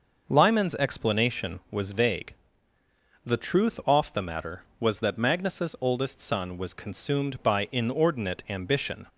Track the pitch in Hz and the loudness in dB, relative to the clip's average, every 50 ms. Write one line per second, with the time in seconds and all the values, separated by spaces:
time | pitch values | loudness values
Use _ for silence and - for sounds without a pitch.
0 | _ _ _ _ _ - 135 143 170 208 226 220 202 175 - - 143 131 - - | _ _ _ _ _ 2 6 6 6 6 6 2 2 0 0 0 -2 -2 -2 0
1 | - 113 104 107 117 123 - - - 87 87 92 _ _ - 104 98 95 101 104 | 0 2 4 4 2 2 0 -2 -6 -6 -8 -10 _ _ -4 -2 -2 -2 2 2
2 | 120 117 95 78 - - - _ _ _ _ _ _ _ _ _ _ _ _ _ | 2 2 2 -2 -8 -12 -18 _ _ _ _ _ _ _ _ _ _ _ _ _
3 | _ _ _ _ _ 123 120 113 - - - 180 214 233 - - - 139 143 147 | _ _ _ _ _ -2 -2 -2 0 0 2 2 2 2 -2 -2 2 4 4 4
4 | 147 - - 104 95 87 82 80 - 82 87 - - _ _ _ 120 113 104 - | 2 0 -6 -6 -4 -4 -6 -6 -6 -8 -12 -12 -16 _ _ _ 0 2 2 2
5 | 110 104 - 117 113 127 160 180 190 190 - - - 160 - - 127 127 127 123 | 0 0 0 2 0 0 0 0 -2 -4 -2 -2 -4 -4 -4 -2 0 0 0 0
6 | 135 135 - - - - 117 98 90 90 90 87 92 87 - - - 104 95 - | -2 -4 -4 -6 -2 -2 -2 -2 -2 -4 -4 -6 -6 -6 -6 -8 -10 -8 -6 -4
7 | - - 143 143 139 139 127 - - 117 104 101 104 - - 123 113 113 127 147 | -2 -2 -2 -2 -2 -4 -6 0 2 2 2 2 0 0 -2 -2 0 0 2 2
8 | 156 170 156 123 104 90 90 - - - 101 95 92 98 139 143 - - - - | 2 2 2 0 -4 -4 -4 -6 -6 -8 -6 -6 -2 -2 -2 -2 0 -6 -8 -10
9 | 98 - _ | -12 -20 _